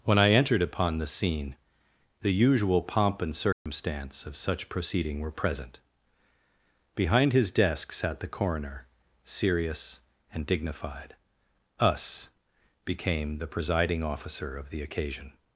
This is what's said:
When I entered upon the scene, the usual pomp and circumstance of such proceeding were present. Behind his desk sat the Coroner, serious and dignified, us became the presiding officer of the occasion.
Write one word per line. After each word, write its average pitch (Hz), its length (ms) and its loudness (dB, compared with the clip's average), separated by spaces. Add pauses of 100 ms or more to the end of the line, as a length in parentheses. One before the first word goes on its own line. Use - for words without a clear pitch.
When 104 140 6
I 101 140 8
entered 113 320 4
upon 85 340 0
the 80 80 -2
scene, 76 500 -2 (680)
the 101 100 2
usual 101 480 4
pomp 101 400 2
and 78 140 -2
circumstance 76 880 -4
of 71 100 -10
such - 340 -4
proceeding 80 500 -2
were 78 120 -6
present. 69 480 -4 (1160)
Behind 117 380 4
his 123 180 4
desk 85 400 2
sat 80 280 -4
the - 80 -6
Coroner, 73 600 -4 (360)
serious 85 760 -2 (340)
and 78 140 -6
dignified, 76 680 -4 (640)
us - 500 0 (540)
became 78 540 -4
the 78 100 -8
presiding 82 560 0
officer 73 540 -6
of 71 140 -12
the 76 100 -8
occasion. 71 520 -8 (220)